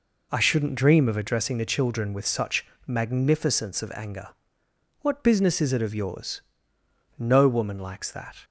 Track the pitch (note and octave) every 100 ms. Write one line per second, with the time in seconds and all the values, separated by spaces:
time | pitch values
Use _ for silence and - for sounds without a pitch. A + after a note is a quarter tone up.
0 | _ _ _ A#2 - D#3 C#3+ B2+ C#3 D#3+
1 | B2 G#2 G#2 A#2 - A#2+ A2+ - B2+ A2+
2 | G#2 G2+ - - B2 - - _ - A#2+
3 | A2+ B2+ C3+ D3+ D#3 - G#2 - G#2 -
4 | G#2+ G2 - _ _ _ _ _ _ _
5 | C#4+ C#4+ A#3 G#3+ F#3+ - C#3+ B2+ A2 G#2+
6 | F#2+ - - - _ _ _ _ _ _
7 | _ - A#2+ C3 C#3 A#2+ G#2 G2 F#2+ F#2+
8 | - G2 - - -